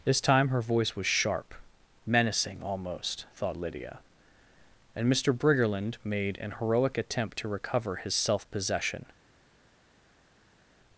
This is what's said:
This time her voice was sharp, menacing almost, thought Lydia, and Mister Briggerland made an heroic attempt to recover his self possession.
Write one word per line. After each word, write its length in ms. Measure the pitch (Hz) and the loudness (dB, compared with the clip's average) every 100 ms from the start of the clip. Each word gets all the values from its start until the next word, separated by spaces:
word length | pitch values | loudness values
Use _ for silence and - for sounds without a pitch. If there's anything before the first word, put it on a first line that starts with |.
This 180 | - 131 | 2 2
time 280 | - 135 139 | 6 6 6
her 140 | 127 | 2
voice 320 | 113 117 113 | 2 2 2
was 100 | - | -2
sharp, 480 | 92 - 110 92 - - - _ _ _ - | 0 2 2 -2 -6 -18 -20 _ _ _ 2
menacing 500 | 120 117 - 101 98 | 2 4 0 -4 -6
almost, 600 | 98 95 90 87 - - - - | -6 -4 -4 -6 -6 -8 -12 -4
thought 220 | 98 82 | -4 -2
Lydia, 400 | 87 76 60 - - _ _ _ _ _ - _ _ | -6 -6 -12 -14 -20 _ _ _ _ _ -20 _ _
and 120 | - 120 | 0 2
Mister 240 | 131 - | 4 2
Briggerland 680 | 123 147 139 113 101 104 113 | 2 4 4 2 0 -4 -6
made 360 | 104 101 98 95 | -4 -2 -2 -4
an 140 | 107 - | -10 -4
heroic 400 | 113 117 131 123 | 2 2 2 0
attempt 400 | - - 110 - | -4 -4 -4 -6
to 100 | 107 | -6
recover 500 | 101 - 123 110 92 | -6 -2 -2 -2 -6
his 180 | 98 | -4
self 340 | - - 104 - | -2 0 0 0
possession. 560 | 104 95 92 - - - _ _ _ _ _ _ _ _ _ _ _ _ _ _ _ _ _ _ | -6 -2 -2 -2 -6 -12 _ _ _ _ _ _ _ _ _ _ _ _ _ _ _ _ _ _